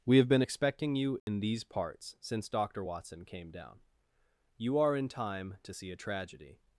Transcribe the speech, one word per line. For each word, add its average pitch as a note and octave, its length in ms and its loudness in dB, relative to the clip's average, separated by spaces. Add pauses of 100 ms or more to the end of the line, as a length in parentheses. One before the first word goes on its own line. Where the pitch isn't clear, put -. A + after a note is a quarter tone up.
"We B2+ 140 8
have C3 100 10
been C3 140 6
expecting C#3+ 560 0
you C3+ 220 0
in G#2 240 -2
these A2 240 -2
parts - 560 -6
since A2 280 -6
Doctor G#2 360 -2
Watson E2+ 420 -8
came F2 240 -12
down. D#2+ 300 -16 (800)
You B2 180 0
are D3 180 4
in C3+ 140 -2
time F#2+ 540 -6
to G2 100 -12
see F#2 180 -12
a F2+ 80 -10
tragedy." F2+ 640 -10 (200)